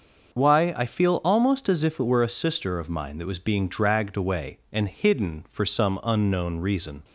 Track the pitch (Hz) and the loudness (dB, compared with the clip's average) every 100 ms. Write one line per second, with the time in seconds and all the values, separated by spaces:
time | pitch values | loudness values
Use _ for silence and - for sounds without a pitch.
0 | _ _ _ - 143 147 175 143 123 - | _ _ _ 0 4 4 2 -2 -6 0
1 | 175 180 170 214 247 269 - 170 156 - | 2 2 2 2 2 2 0 0 0 0
2 | 120 123 117 - 170 160 95 87 78 82 | 0 2 2 0 -2 -2 -4 -4 -4 -6
3 | 71 78 87 90 - 104 95 - 104 107 | -6 -8 -6 -4 -2 0 -2 0 2 2
4 | 101 98 92 90 67 - _ 110 101 - | -2 -4 -2 -2 -6 -14 _ -4 -4 2
5 | 208 160 92 78 - - 101 - 101 95 | 2 2 -2 -4 -12 -4 -2 0 0 0
6 | 113 107 104 95 87 82 92 95 78 71 | 0 2 2 0 -2 -2 -2 -2 -4 -12
7 | - | -16